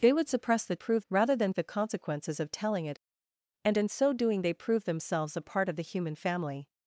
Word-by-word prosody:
They 235 +1 +9
would 315 +2 +3
suppress 235 -4 +2
the 180 - -2
prove 225 +4 0
rather 220 +8 +4
than 205 -5 +2
the 175 - 0
consequences 170 -8 -3
of 155 -2 -4
telling 205 -5 -1
it, 145 -1 -6 0.7
and 210 0 +4
in 210 0 +3
so 275 +6 +3
doing 230 -6 +1
they 170 -1 +1
prove 225 +5 0
themselves 160 -2 -2
a 170 - -3
part 195 +4 0
of 180 - -1
the 165 0 -7
human 175 -5 -3
family. 150 -5 -3
190 Hz, 220 wpm, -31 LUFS, 165-225 Hz, 0.7 s, They